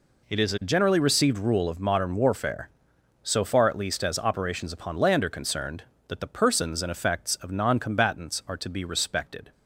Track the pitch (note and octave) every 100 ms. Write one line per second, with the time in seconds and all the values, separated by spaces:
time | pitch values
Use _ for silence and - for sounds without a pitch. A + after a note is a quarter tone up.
0 | _ _ _ G#2+ G#2+ G2+ F#2+ E3+ G3 F#3
1 | C#3+ - C#3+ G#2 G#2+ G#2+ F2 E2+ G2 G2
2 | F#2 F#2 C3 G#2 D2+ - - _ _ _
3 | _ _ - G#2+ G2+ B2+ A2+ - G2 -
4 | F#2 F2+ A2 G2+ F2+ F2 F2 F2 F2+ E2
5 | E3 F3 F2+ - C2+ D2+ C#2 E2 - _
6 | - F2 - - A#3+ - E2+ E2 F2 -
7 | G2+ F2 - - F2+ F#2+ A2 B2 A#2 G#2
8 | A2+ F2 E2 - - F2+ F#2 F#2 F2 E2+
9 | - E2 C#2+ - - _